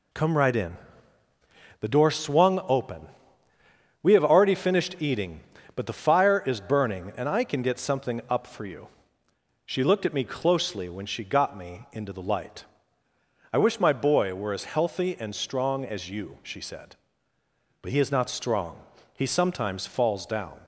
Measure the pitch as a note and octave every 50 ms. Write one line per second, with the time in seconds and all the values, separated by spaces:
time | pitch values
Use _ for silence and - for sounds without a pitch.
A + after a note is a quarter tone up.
0 | _ _ _ - D3+ D#3+ E3 D3+ C#3 C3 A#2+ A2+ F#2 E2+ F2 - - - - -
1 | _ _ _ _ _ _ _ _ _ _ _ - - - - _ - A2 A#2+ D3
2 | D3+ D#3 - - - - C#3+ D#3 F3+ F#3+ F#3 F#3 - A#2 C3 C3 - - F2 D#2+
3 | D#2 D2 - _ _ _ _ _ _ _ _ _ _ _ _ _ _ _ _ _
4 | - F3 G#3+ F#3 D3 C#3 D#3 F3+ G3+ G3 G3 - - F#3 F#3 F3+ - - - -
5 | D#3 D3 C3 G#2+ G2 F2 D#2+ D2+ - _ _ - - - _ - A2+ - A2+ -
6 | - D3+ D#3+ F3+ F#3+ G3+ G3 G3 G3 C3+ B2 G#2 F#2+ - C#3+ C#3+ C3+ A2+ G2+ F#2
7 | F2 G2 - - B2 C#3+ E3 A3+ B3 - - C3 A#2+ B2+ A#2+ - - - C#3 C3+
8 | - B2+ A#2 A#2 - - B2+ A#2+ - - - - A2 G2 E2 D2+ - - _ _
9 | _ _ _ _ _ _ _ _ _ _ _ _ _ - - - C3 D3+ G3+ G3
10 | - G3+ D#3 C#3 B2 - - - - E3+ F3+ E3 - - - G2+ F2+ F2 E2+ F#2+
11 | G2 G#2 - - G#2+ F#2+ - C#3 C#3+ - - G2+ F2+ F2 F2 F#2 A#2 - - A2
12 | G#2+ F#2+ F2+ F#2 F2+ G2 G#2 F#2 F2 - - - - _ _ _ _ _ _ _
13 | _ _ _ _ _ _ _ _ _ _ - B2+ F3 A3+ - - F3 D#3+ C#3 A#2
14 | A#2+ D3 D3+ C3 G#2 F#2+ F#2 F#2+ G#2 G#2 G2+ F#2+ - - - D#3 E3+ E3+ - -
15 | F3+ F#3 F3+ - A2+ G#2 G2+ - - - - C3 B2+ C3+ C#3 C3+ C3+ G2 G#2+ F#2+
16 | F2 F2+ G2 G#2+ F#2+ - C3+ - _ - - F#2+ - - - - - _ - _
17 | _ _ _ _ _ _ _ _ _ _ _ _ _ _ _ _ - F2+ A2 C#3+
18 | C#3 - C#3+ C3 B2 - - - - B2+ A2+ G2+ F2+ E2 - - - - _ -
19 | _ _ _ - C3+ B2 - - F3+ F3+ E3+ - A#2 G2+ F#2 G2 - - - -
20 | B2 A2+ G#2 G2 F2+ - A2+ G#2+ F#2+ E2 - - -